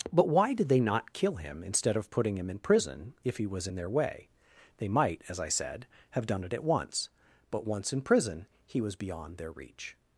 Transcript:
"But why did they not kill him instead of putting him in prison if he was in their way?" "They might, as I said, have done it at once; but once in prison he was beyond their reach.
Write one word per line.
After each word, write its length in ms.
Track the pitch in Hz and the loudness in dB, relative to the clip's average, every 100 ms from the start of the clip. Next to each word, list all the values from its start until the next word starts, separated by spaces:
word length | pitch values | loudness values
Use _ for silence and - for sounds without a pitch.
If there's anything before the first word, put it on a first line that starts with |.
| - | 4
"But 160 | 165 - | 4 6
why 260 | 160 226 | 4 4
did 140 | 247 151 | 2 4
they 120 | 131 | 6
not 340 | 113 110 - | 6 2 -2
kill 220 | - 196 | -2 -2
him 280 | 127 73 73 | -2 -8 -8
instead 320 | 92 98 120 | -2 0 2
of 140 | 107 101 | 2 0
putting 280 | - 113 98 | 0 2 0
him 120 | 90 | -4
in 100 | 95 | -6
prison 540 | - 202 - 67 101 - | 4 4 4 -8 -12 -6
if 140 | 127 - | -4 -2
he 80 | |
was 220 | 104 95 | -4 -4
in 100 | 90 | -4
their 140 | 92 87 | -4 -2
way?" 400 | 131 139 - - _ _ - - _ | 0 0 -4 -18 _ _ -20 -20 _
"They 120 | 104 | 0
might, 340 | 117 123 80 - | 2 2 -2 -8
as 100 | 90 | -6
I 100 | 78 | -2
said, 380 | - 65 67 - - _ | -2 -4 -8 -14 -20 _
have 160 | - 110 | -4 -2
done 160 | 98 | -2
it 80 | 90 | -2
at 100 | 117 | -4
once; 460 | 156 143 73 - - _ _ _ _ | 0 0 0 -6 -8 _ _ _ _
but 160 | 107 - | -4 -2
once 260 | 104 - | -4 -2
in 80 | 135 | -4
prison 460 | 131 240 120 80 92 _ | 4 4 4 -6 -14 _
he 160 | _ 131 | _ -2
was 140 | 104 | -2
beyond 420 | 95 95 82 78 90 | -4 -6 -6 -10 -10
their 140 | 82 | -12
reach. 460 | 78 67 - - - _ | -12 -16 -14 -16 -16 _